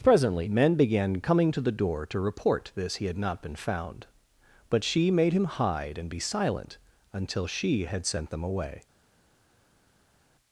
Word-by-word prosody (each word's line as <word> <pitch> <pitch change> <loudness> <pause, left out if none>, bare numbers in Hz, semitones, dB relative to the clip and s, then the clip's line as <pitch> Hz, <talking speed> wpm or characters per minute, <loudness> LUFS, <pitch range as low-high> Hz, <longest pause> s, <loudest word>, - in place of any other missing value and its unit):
Presently 125 - +5
men 130 +11 +5
began 105 - +3
coming 170 - +4
to 150 - -3
the 125 -3 0
door 85 -8 -2
to 100 - -3
report 105 +2 -1
this 90 -2 -3
he 100 - -3
had 90 0 -5
not 100 -4 -4
been - - -10
found, - - -6 0.6
but 115 -2 +2
she 170 +2 +3
made 170 -1 +4
him 195 +1 +3
hide 85 - -2
and 85 0 -8
be 85 -1 -8
silent - - -2 0.3
until 95 -2 -4
she - - 0
had 95 -2 -6
sent 80 -3 -2
them 80 +2 -7
away. 95 +1 -5
100 Hz, 165 wpm, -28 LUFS, 90-150 Hz, 0.6 s, Presently